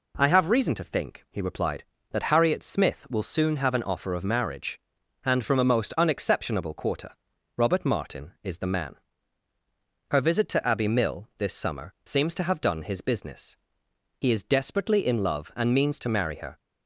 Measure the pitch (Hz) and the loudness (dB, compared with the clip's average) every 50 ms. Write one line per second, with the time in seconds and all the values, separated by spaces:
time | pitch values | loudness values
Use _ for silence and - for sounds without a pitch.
0 | _ _ _ - 147 143 170 185 165 165 220 277 240 180 113 - 87 - - 98 | _ _ _ 0 2 6 6 4 4 4 2 2 2 0 -2 -2 -4 -4 -2 -4
1 | 78 62 _ - _ _ _ 101 92 92 - - 92 78 73 76 - _ _ _ | -4 -4 _ -18 _ _ _ -4 -4 -4 -2 -2 -2 -2 -2 -6 -12 _ _ _
2 | _ _ - 107 - - 156 165 165 165 147 - - - - 196 196 139 - - | _ _ -6 -4 0 2 4 4 4 4 2 0 0 0 2 2 2 2 0 -4
3 | - - 120 107 104 - - 156 156 156 156 139 139 131 120 123 104 95 92 - | -10 -4 -2 -2 0 0 2 2 2 2 0 0 0 0 0 0 -2 -2 -4 -4
4 | - 95 90 87 90 98 113 120 117 85 67 69 - - - _ _ _ _ _ | -2 -4 -4 -2 0 -2 -2 0 -2 -4 -6 -6 -8 -10 -10 _ _ _ _ _
5 | _ _ _ _ _ 131 127 127 - - 139 131 127 127 123 113 107 - - - | _ _ _ _ _ 0 0 0 0 0 2 2 4 4 4 2 2 0 0 2
6 | 170 165 143 - - - 208 - - - 113 95 82 82 80 - - 113 90 - | 2 2 2 0 2 0 0 0 0 -2 -2 -2 -2 -4 -8 -4 -2 -4 -2 -4
7 | - - - _ _ _ _ _ _ _ _ - 117 120 180 185 - 143 110 80 | -8 -16 -16 _ _ _ _ _ _ _ _ 0 2 2 2 0 2 0 0 0
8 | 73 - - 69 73 87 _ _ _ 98 82 - 95 92 95 90 78 69 - _ | -2 -6 -10 -12 -12 -12 _ _ _ -6 -4 -2 -2 -2 -2 -2 -4 -6 -12 _
9 | _ _ _ _ _ _ _ _ _ _ _ _ _ _ _ _ _ _ _ _ | _ _ _ _ _ _ _ _ _ _ _ _ _ _ _ _ _ _ _ _
10 | _ _ - 139 127 156 170 190 214 - - 170 - 120 117 107 110 104 113 123 | _ _ 0 2 2 2 2 2 0 0 0 0 2 0 0 2 2 2 2 2
11 | 110 78 65 85 107 _ _ - 104 95 - - - 95 76 67 73 90 _ _ | 2 0 -2 -6 -12 _ _ -4 -2 -2 -2 -2 -2 -4 -4 -6 -12 -14 _ _
12 | _ - - 139 147 165 - - 170 160 185 - - 107 82 80 78 - 98 90 | _ -2 0 0 2 0 0 -2 -2 -2 -2 0 0 -2 -2 -2 -4 -4 -4 -4
13 | - - 123 - - 76 65 - - - - _ _ _ _ _ _ _ _ _ | 0 0 -2 -2 -2 -6 -10 -8 -10 -10 -10 _ _ _ _ _ _ _ _ _
14 | _ _ _ _ - 127 113 107 - _ 139 135 - - - 202 185 - 214 208 | _ _ _ _ 0 2 2 0 2 _ 2 2 2 0 -2 -2 0 2 0 2
15 | - - 120 113 98 90 76 73 76 - - - 117 117 123 135 143 147 143 - | 2 2 0 2 0 0 -2 -2 -6 -8 -6 -2 0 2 2 2 2 2 0 -2
16 | - 123 113 104 90 80 76 - - 67 - _ _ _ _ _ _ | -2 -2 -2 0 -2 -2 -4 -6 -10 -12 -12 _ _ _ _ _ _